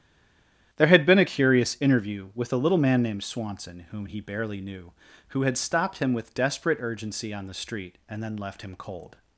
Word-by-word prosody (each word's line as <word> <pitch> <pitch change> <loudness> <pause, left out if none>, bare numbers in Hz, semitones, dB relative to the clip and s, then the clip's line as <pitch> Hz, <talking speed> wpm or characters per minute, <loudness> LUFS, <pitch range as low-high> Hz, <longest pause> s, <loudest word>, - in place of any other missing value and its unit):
There 155 - +7
had 175 -3 +8
been 185 +2 +8
a 190 - +8
curious 130 -8 +3
interview 105 -8 +1
with 120 +1 -5
a - - +2
little 160 +9 +2
man 130 -5 +3
named 105 -4 -3
Swanson, 100 -7 -9
whom 105 -2 -9
he 105 +1 -10
barely 100 0 -7
knew, 95 -3 -13 0.4
who 135 - -3
had 130 -2 0
stopped 190 +7 -1
him 135 -4 0
with 115 -2 -7
desperate 135 +5 0
urgency 110 -2 -7
on 100 -1 -10
the 95 - -15
street 90 -2 -9
and 105 0 -9
then 110 -1 -8
left 100 -1 -10
him 95 -3 -14
cold. - - -14
115 Hz, 200 wpm, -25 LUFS, 100-135 Hz, 0.4 s, had